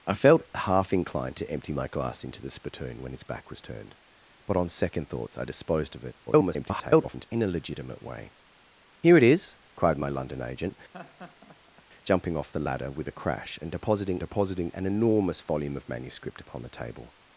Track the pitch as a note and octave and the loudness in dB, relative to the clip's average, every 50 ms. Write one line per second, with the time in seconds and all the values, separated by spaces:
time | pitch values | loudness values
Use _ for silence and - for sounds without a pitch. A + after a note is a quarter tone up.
0 | _ E2+ G2+ - - C#3 E3 D#3+ - - - - - G2+ F#2 F#2+ F#2+ - G2 F#2 | _ -2 0 6 8 8 8 8 4 -4 -8 -4 0 4 4 4 4 4 2 0
1 | E2+ - - D2 B1+ C2 C#2 - - - D2+ C#2+ - - D2+ C2+ C2 C2 - D2+ | 0 0 -2 -4 -4 -4 -4 -6 -6 -4 -4 -6 -4 -4 -4 -2 -4 -2 -4 -4
2 | C2 A#1+ A#1+ - - C2 A#1+ - - C2+ - - - C2 - - C#2 B1+ A#1+ A1+ | -4 -4 -4 -6 -10 -10 -10 -10 -10 -10 -10 -8 -10 -10 -10 -8 -8 -8 -8 -10
3 | C2 B1+ C2 B1+ - - A#1+ - - - - - - - B1+ G#1+ G1+ G1+ - _ | -10 -10 -10 -12 -10 -10 -10 -10 -10 -12 -12 -12 -10 -10 -12 -12 -12 -16 -20 _
4 | _ _ - - - - - - - - G2+ F2+ F2+ E2+ - - G2 F2 - F2+ | _ _ -20 -20 -20 -20 -20 -16 -4 0 2 2 2 2 0 0 0 0 0 -4
5 | D2 - D2 B1 A1+ - - A#1+ B1 A#1+ - - - - E2 D#2 D#2 - - B1+ | -6 -4 -6 -6 -6 -8 -8 -8 -8 -6 -6 -8 0 0 2 2 2 -2 -8 -12
6 | A#1+ B1 - - - - - D#3 G2+ F2+ - C#2 C2 - - - - - - D#3+ | -12 -12 -14 -12 -2 4 6 6 6 6 0 -2 -4 -4 -4 -4 2 4 4 4
7 | - - - - - - A2 A#2 A2 F#2+ F2 E2 - - D2+ C2+ B1+ B1+ A#1+ - | 4 2 -10 -10 -10 -4 -2 0 0 2 0 -2 -4 -4 -8 -8 -10 -12 -12 -12
8 | - A#1+ B1 A1+ G#1 G1+ - - - - - - - - _ _ - - - - | -12 -12 -12 -12 -14 -16 -20 -20 -20 -20 -20 -20 -20 -20 _ _ -20 -20 -14 2
9 | - E3 F3 D#3 B2 A#2 D3 G3 - - - - - - - - G2 E2 D#2 C#2 | 8 8 10 10 10 10 8 6 4 -4 -8 -12 -20 -20 -2 2 4 4 4 2
10 | D2 C#2+ C#2 C2+ C2 B1+ C2+ C2 A#1+ A#1+ C2 C2 E2 F#2+ F2+ - - - - F#3 | -2 -2 -2 -4 -6 -6 -6 -8 -6 -8 -6 -4 -4 -6 -6 -8 -20 -18 -16 -18
11 | F3 - - - F3+ - - - - - - _ _ - _ - _ _ - - | -18 -18 -18 -20 -20 -20 -20 -20 -20 -20 -20 _ _ -20 _ -20 _ _ -20 -14
12 | - - G2 F2+ - F2+ E2 D2+ C#2+ - - D#2+ D2 C#2 C2 B1+ B1+ C#2 C2+ D2+ | 0 0 0 0 2 -2 -4 -4 -6 -6 -6 -4 -2 -2 -4 -4 -6 -6 -6 -6
13 | D2+ C#2+ - - - F#2 C2+ - - - - - D#2 E2 E2 F2 - A2 G#2+ G2+ | -8 -8 -10 -6 -4 -4 -4 -4 -8 -12 -12 -10 -8 -8 -8 -6 0 0 0 0
14 | G2+ F#2+ F2+ F2 - - - G#2+ G2+ F#2+ F#2+ F2+ E2+ E2 - F2 F#2+ F#2+ G2+ G#2+ | 0 -2 -2 -4 -4 -4 0 -2 0 0 0 -4 -4 -4 -4 -4 -4 -2 0 2
15 | A2+ A#2 A2 G#2+ G2 F2 D#2 - - - D#2+ D2+ D2 C#2+ C#2 C#2 - - C2 B1 | 2 4 4 4 2 0 -2 -4 -4 -2 -2 -2 -2 -4 -6 -8 -8 -8 -8 -8
16 | B1+ B1+ - - - B1+ - - - - - C2 A#1+ A#1+ - - A#1+ A#1 G#1 - | -8 -10 -12 -10 -12 -12 -12 -12 -18 -14 -12 -12 -12 -12 -12 -10 -10 -10 -10 -14
17 | A#1+ - - _ - - - | -16 -18 -20 _ -20 -20 -20